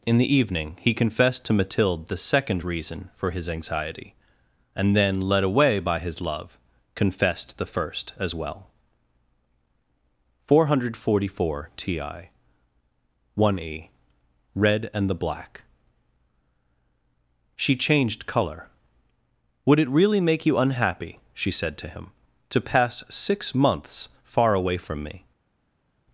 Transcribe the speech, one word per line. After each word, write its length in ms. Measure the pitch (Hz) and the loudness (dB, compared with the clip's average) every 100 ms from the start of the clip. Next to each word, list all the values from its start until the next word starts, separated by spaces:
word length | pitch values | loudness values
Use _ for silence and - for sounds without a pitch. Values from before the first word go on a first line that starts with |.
| - | 2
In 100 | 117 | 2
the 180 | 127 | 4
evening 420 | 139 107 85 78 82 | 2 2 -2 -6 -2
he 140 | - | -2
confessed 500 | 110 117 - 127 123 | 2 0 2 0 0
to 80 | - | 0
Mathilde 540 | 107 95 - 101 85 80 | 2 2 2 0 0 -6
the 100 | 92 | -6
second 480 | - 139 139 92 | 0 0 0 -4
reason 480 | 87 85 78 82 87 _ | -2 -6 -6 -10 -14 _
for 140 | 95 | -4
his 180 | 87 82 | -4 -6
anxiety, 640 | 82 - 78 78 - - _ _ _ _ _ _ | -8 -6 -6 -6 -10 -18 _ _ _ _ _ _
and 200 | - 101 | -2 2
then 240 | 104 101 95 | 4 2 0
led 240 | 95 98 | 0 2
away 360 | 95 110 147 104 | 2 2 2 2
by 200 | 87 82 | 0 -2
his 220 | 85 80 | -4 -6
love, 360 | 82 76 90 _ _ _ _ | -6 -6 -10 _ _ _ _
confessed 600 | - 101 - 92 85 - - | -2 0 2 -2 0 -10 -8
the 80 | |
first 480 | 90 - 76 - - - | -6 -4 -6 -8 -12 -6
as 180 | 92 | -6
well. 340 | 82 73 92 95 _ _ _ _ _ _ _ _ _ _ _ _ _ _ _ _ _ - | -4 -8 -10 -18 _ _ _ _ _ _ _ _ _ _ _ _ _ _ _ _ _ 4
Four 220 | 147 151 | 4 6
hundred 280 | 143 123 113 | 2 0 -4
forty 420 | - 104 98 - | 0 2 0 -2
four 320 | 85 73 73 - | -2 -2 -10 -10
T 240 | - 82 | -6 -4
I 300 | 73 82 90 _ _ _ _ _ _ _ _ _ _ | -6 -10 -18 _ _ _ _ _ _ _ _ _ _
one 240 | - 104 95 | 2 2 2
E 300 | 80 78 - _ _ _ _ _ _ | -6 -12 -14 _ _ _ _ _ _
RED 360 | 98 104 107 110 | 2 2 2 -2
AND 160 | 104 98 | -2 0
THE 60 | 87 | 0
BLACK 460 | 85 73 - - _ _ _ _ _ _ _ _ _ _ _ _ _ _ _ _ _ _ _ - | -2 -4 -12 -20 _ _ _ _ _ _ _ _ _ _ _ _ _ _ _ _ _ _ _ -6
She 200 | - 127 | -2 0
changed 520 | - 151 120 104 - | 2 2 2 -4 -2
colour." 400 | 127 90 82 - _ _ _ _ _ _ _ _ _ - | -2 -2 -6 -18 _ _ _ _ _ _ _ _ _ 4
Would 140 | 147 | 4
it 100 | 151 | 4
really 300 | 143 202 208 | 4 4 4
make 260 | 170 160 156 | 2 2 2
you 120 | 127 | 2
unhappy," 600 | 131 123 104 - 82 - _ | 2 2 -2 -2 -12 -14 _
she 160 | - 98 | -6 -4
said 260 | - 82 76 | -2 -4 -6
to 100 | 85 | -12
him, 240 | 85 85 _ _ _ _ | -14 -16 _ _ _ _
"to 100 | 127 | -4
pass 420 | - 135 120 - - | 2 0 2 -4 -8
six 440 | - - 202 - | -4 -2 -2 -2
months 580 | 127 135 82 - - - _ | 2 2 0 -6 -10 -10 _
far 320 | _ - 117 | _ 2 2
away 220 | 98 92 90 | 2 0 -4
from 260 | - 76 | -6 -8
me?" 240 | 76 87 _ _ _ _ _ _ _ _ _ | -8 -12 _ _ _ _ _ _ _ _ _